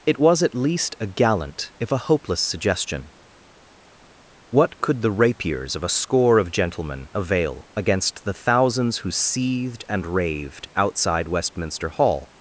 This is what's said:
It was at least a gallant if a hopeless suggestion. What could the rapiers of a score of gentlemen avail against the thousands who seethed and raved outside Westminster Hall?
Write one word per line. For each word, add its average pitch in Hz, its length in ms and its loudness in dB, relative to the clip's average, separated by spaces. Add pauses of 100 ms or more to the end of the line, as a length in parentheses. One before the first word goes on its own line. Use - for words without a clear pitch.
It 156 140 2
was 160 240 6
at 170 140 0
least 143 440 -2
a 117 60 -2
gallant 95 720 0
if 117 120 -4
a 135 60 0 (120)
hopeless 143 320 2
suggestion. 80 680 -2 (1400)
What 143 320 4
could 139 180 0
the 110 100 2
rapiers 92 640 0
of 78 100 -4
a 90 40 -2
score 123 500 4
of 87 140 0
gentlemen 76 600 -4
avail 85 600 -2
against 95 520 -2
the 101 80 -4
thousands 123 640 2
who 92 120 -4
seethed 127 800 -4
and 95 180 -2
raved 82 680 -4
outside 87 520 0
Westminster 85 600 -4
Hall? 78 420 0 (100)